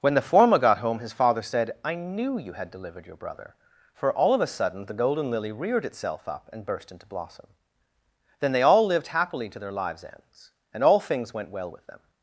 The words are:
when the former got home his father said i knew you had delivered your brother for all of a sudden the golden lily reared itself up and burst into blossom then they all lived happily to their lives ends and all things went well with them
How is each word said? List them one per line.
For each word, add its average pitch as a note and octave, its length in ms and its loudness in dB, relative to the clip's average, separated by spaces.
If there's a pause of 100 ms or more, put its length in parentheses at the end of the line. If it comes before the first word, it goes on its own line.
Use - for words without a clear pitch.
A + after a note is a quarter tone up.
when C#3+ 140 2
the C3 60 6
former G#3+ 360 6
got A2+ 220 6
home A2+ 180 -2
his A2 160 -10
father A#2 300 2
said A2+ 420 -2
i E3 100 -4
knew G3+ 440 -6
you G2+ 140 -10
had F#2 180 -10
delivered F2 340 -14
your E2+ 100 -16
brother - 400 -12 (380)
for C#3 180 0
all F#3 220 2
of B3+ 80 2
a D#3 60 0
sudden F#2+ 400 -4
the G#2+ 80 -8
golden C3+ 340 0
lily G#2+ 220 -4
reared F3 340 -4
itself - 420 -8
up D2 240 -10
and A2 140 -14
burst F#2+ 260 -8
into F2+ 140 -20
blossom - 480 -12 (880)
then C#3 120 0
they B2+ 120 2
all F#3 200 8
lived F3 240 0
happily E3 420 -4
to G#2+ 100 -16
their G2 120 -8
lives F#2 320 -6
ends - 500 -20 (200)
and A2+ 100 -2
all F3+ 160 8
things B2 360 -4
went G2 160 -8
well F#2 200 -8
with - 180 -18
them - 120 -20 (240)